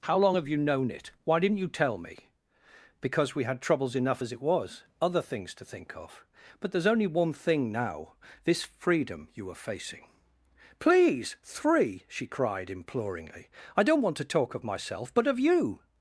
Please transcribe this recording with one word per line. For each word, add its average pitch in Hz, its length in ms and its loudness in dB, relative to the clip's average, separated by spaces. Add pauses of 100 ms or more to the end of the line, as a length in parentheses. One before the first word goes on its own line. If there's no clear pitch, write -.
"How 165 120 2
long 196 200 4
have 165 120 0
you 151 100 0
known 139 340 2
it? - 200 -14 (140)
Why 160 160 4
didn't 202 160 2
you 190 100 -2
tell 131 300 0
me?" 85 200 -14 (840)
"Because 135 340 0
we 143 80 -2
had 127 180 -2
troubles 135 360 2
enough 127 260 0
as 120 100 -6
it 120 100 -12
was, 143 420 -2 (180)
other 175 220 0
things 101 320 -8
to - 100 -18
think - 320 -16
of. - 280 -18 (360)
But 190 100 -4
there's 170 140 0
only 220 220 4
one 165 260 2
thing 143 380 0
now, 101 420 -4 (320)
this 170 180 2
freedom 117 720 -2
you 98 160 -10
are 85 60 -12
facing." - 520 -10 (720)
"Please! 320 640 4
Three!" 226 640 0
she - 200 -10
cried 95 420 -2
imploringly. 90 800 -8 (260)
"I 202 80 4
don't 302 200 4
want 175 160 0
to 135 60 -6
talk 147 280 0
of 110 100 -8
myself 101 520 -6
but 233 120 4
of 254 120 0
you! 269 420 2 (200)